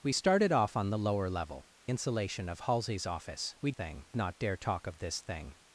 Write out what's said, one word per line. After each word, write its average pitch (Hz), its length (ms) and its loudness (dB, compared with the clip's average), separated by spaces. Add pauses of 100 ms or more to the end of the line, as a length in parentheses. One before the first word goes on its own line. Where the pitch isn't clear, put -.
We 139 100 2
started 196 380 6
off 117 280 4
on 98 100 2
the 107 100 2
lower 101 320 2
level. 78 360 -4 (260)
Insulation 110 580 -2
of 87 120 -6
Halsey's 120 440 0
office 85 560 -6
we 143 100 0
thing 80 460 -8
not 98 220 -2
dare 95 180 0
talk 92 300 -2
of 90 120 -10
this - 220 -6
thing. 73 360 -10 (180)